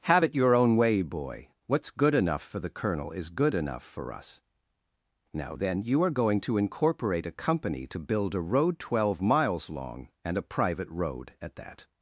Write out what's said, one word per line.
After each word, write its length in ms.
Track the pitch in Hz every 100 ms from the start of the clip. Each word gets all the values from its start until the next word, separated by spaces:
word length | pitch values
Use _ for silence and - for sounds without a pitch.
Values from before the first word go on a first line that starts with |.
"Have 200 | - 180
it 120 | 160
your 200 | 151 127
own 220 | 123 120 113
way, 240 | 117 104
boy. 480 | 80 78 67 57 - _ -
What's 240 | 135 -
good 240 | - 143
enough 260 | 143 87 73
for 200 | - 101
the 80 | 80
Colonel 420 | - 107 80 82
is 180 | 85 82
good 240 | 85 147
enough 300 | 98 73 62
for 300 | - - 62
us. 260 | 53 - - _ _ _ _ _ _ _ _ _
Now, 220 | 80 71
then, 280 | 69 95 90
you 200 | 117 139
are 80 | 180
going 280 | 127 113 104
to 160 | 113 107
incorporate 680 | 101 - 156 - 113 85 80
a 60 |
company 540 | - - 160 101 67 67
to 120 | 87
build 340 | 76 107 101
a 60 | 92
road 400 | 82 127 170 165
twelve 400 | - 117 107 85
miles 500 | 98 147 135 95 -
long 380 | 73 65 60 64 _
and 140 | 85 92
a 100 | -
private 400 | - 101 82 87
road, 460 | 85 82 64 65 _
at 140 | 85 -
that. 320 | - - - _